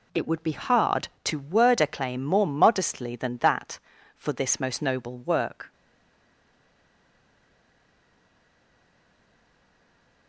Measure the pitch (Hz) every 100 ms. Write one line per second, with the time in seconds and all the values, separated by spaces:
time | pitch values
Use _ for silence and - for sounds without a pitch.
0 | _ 165 - 160 160 151 - 240 160 -
1 | - _ - 151 139 196 247 247 151 -
2 | 127 127 135 190 185 143 196 220 - -
3 | 120 120 123 120 160 131 - - _ -
4 | - _ - 135 131 - 131 - 147 131
5 | 123 123 135 156 117 - - _ _ _
6 | _ _ _ _ _ _ _ _ _ _
7 | _ _ _ _ _ _ _ _ _ _
8 | _ _ _ _ _ _ _ _ _ _
9 | _ _ _ _ _ _ _ _ _ _
10 | _ _